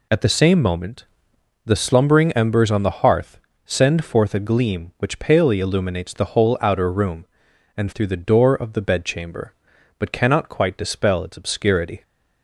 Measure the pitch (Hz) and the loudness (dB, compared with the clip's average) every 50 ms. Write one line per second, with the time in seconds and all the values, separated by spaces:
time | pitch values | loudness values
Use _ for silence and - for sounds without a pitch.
0 | _ _ 113 - - 110 - - 147 165 190 180 127 95 87 85 87 95 131 - | _ _ -4 0 0 -2 2 4 4 4 4 4 2 0 -2 -2 -6 -12 -14 -18
1 | _ _ _ _ _ _ _ _ _ _ _ _ _ 113 107 - - - 131 123 | _ _ _ _ _ _ _ _ _ _ _ _ _ -2 -2 -2 0 2 2 4
2 | 135 143 151 156 160 165 - 117 110 113 110 117 113 104 104 101 101 92 - - | 4 6 4 4 4 2 2 0 0 2 2 2 2 2 2 0 0 -2 -2 2
3 | - 123 95 80 - - - _ _ _ _ _ _ _ - - 131 139 160 165 | 2 2 2 2 -2 -10 -18 _ _ _ _ _ _ _ 0 2 2 2 2 0
4 | 156 - - 113 107 101 - 101 101 104 113 120 127 110 95 85 82 90 _ _ | -2 0 0 0 0 2 -2 -6 -2 -2 -2 0 0 -2 -4 -6 -8 -14 _ _
5 | - - - - - - 151 165 175 135 107 95 95 95 95 98 92 90 90 90 | -8 -8 -8 -10 0 2 2 4 4 2 0 0 -2 -2 -2 -2 -2 -4 -6 -8
6 | 87 - - - 101 - - 117 110 113 123 - - 104 98 95 92 90 90 98 | -10 -10 -6 -6 -6 -2 2 2 2 2 0 0 0 0 0 0 -2 -2 0 -2
7 | 104 95 82 80 80 _ _ _ _ _ _ _ _ _ _ - 104 98 - - | -2 -2 -4 -10 -14 _ _ _ _ _ _ _ _ _ _ -6 -6 -6 -4 -4
8 | 110 92 95 87 87 - 110 113 127 131 135 - 120 113 107 110 98 - 95 87 | -4 -4 -4 -6 0 2 4 4 4 4 2 0 -4 -6 -6 -6 -2 -2 -2 -2
9 | 87 - - - 85 85 85 - - - _ _ _ _ _ _ _ _ _ _ | -4 -8 -10 -10 -12 -12 -12 -12 -14 -14 _ _ _ _ _ _ _ _ _ _
10 | 104 - - - 123 123 143 160 - _ - - 101 95 95 - - - - _ | -8 -8 -2 -2 0 2 2 0 0 _ -4 -2 -2 -2 -2 -6 -10 -10 -6 _
11 | - 107 95 85 87 87 - - - - - - - 104 95 87 85 85 87 - | 0 0 0 0 -4 -10 -14 -14 -10 -10 -10 -2 0 0 0 0 -2 -6 -10 -18
12 | _ _ _ _ _ _ _ _ | _ _ _ _ _ _ _ _